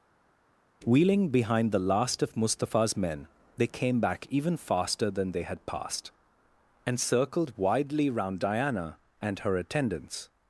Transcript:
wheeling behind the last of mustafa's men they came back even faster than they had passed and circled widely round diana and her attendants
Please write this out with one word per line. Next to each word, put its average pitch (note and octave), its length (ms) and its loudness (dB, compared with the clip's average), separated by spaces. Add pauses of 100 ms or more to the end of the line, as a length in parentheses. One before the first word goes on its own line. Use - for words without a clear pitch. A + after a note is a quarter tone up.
(840)
wheeling F3+ 440 4
behind A#2 420 2
the G#2 80 2
last F#2+ 460 2
of - 120 -6
mustafa's A2 600 0
men D#2 320 -4 (300)
they A#2 80 4
came B2 340 0
back F2+ 300 -2
even D3 260 0
faster G2 540 0
than F#2+ 220 -2
they F2 100 -2
had F2 240 -8
passed - 440 -8 (760)
and B2 120 -2
circled C#3 600 0
widely C#3 500 0
round F#2+ 300 -2
diana G#2 580 -2 (240)
and G#2 200 -4
her F#2+ 180 0
attendants F2 720 -4 (180)